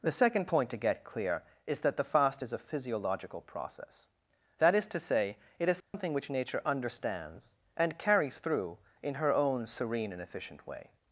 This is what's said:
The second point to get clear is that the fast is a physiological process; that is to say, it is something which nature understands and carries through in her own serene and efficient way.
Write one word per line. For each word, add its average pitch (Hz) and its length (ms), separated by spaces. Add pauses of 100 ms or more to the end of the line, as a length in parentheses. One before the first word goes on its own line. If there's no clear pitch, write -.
The 170 80
second 226 360
point 131 240
to 120 60
get 107 260
clear 92 400 (240)
is 143 140
that 139 140
the 143 80
fast 139 400
is 123 120
a 110 40
physiological 104 840
process; - 680 (500)
that 175 180
is 208 120
to 170 120
say, 104 380 (200)
it 170 100
is 180 80
something - 360
which 143 180
nature 131 340
understands 110 920 (200)
and 165 220
carries 190 400
through 95 400 (240)
in 139 140
her 143 160
own 131 340
serene 113 460
and 90 100
efficient - 460
way. - 220 (220)